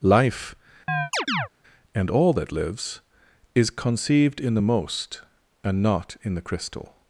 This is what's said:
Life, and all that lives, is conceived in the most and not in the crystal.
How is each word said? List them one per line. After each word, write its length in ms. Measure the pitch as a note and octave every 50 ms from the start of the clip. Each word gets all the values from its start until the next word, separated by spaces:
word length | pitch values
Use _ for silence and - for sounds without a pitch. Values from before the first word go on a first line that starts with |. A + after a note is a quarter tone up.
Life, 540 | - F#2+ G2 A2+ C3+ B2 - - - - - _ _ _ _ - _ - - - - - - - - - G#3+ D#3+ - - _ _ _ _ _ _ _ _ _
and 160 | G#2+ F#2 F2
all 240 | - C3 E3+ F3+
that 220 | C#3+ F2+ D#2 -
lives, 500 | D#2 D#2+ D#2 D#2+ G2 - - - - - _ _ _ _ _ _ _ _ _ _ _
is 160 | B2 A#2 A2
conceived 680 | - - - B2 A#2 A2 - - D3 D3 D3 C#3+ C#3 -
in 160 | C#3 B2 A2+
the 60 | A2
most 640 | G#2 G#2+ A#2+ G#2+ - - - - - - - - - _ _ _ _ _ _ _ -
and 180 | G2+ F#2+ G2
not 360 | G2+ A2 G2+ E2+ F2 - - -
in 120 | - G#2+ F#2
the 80 | E2+
crystal. 540 | - - F#2+ F2 - - - - - - _ _ _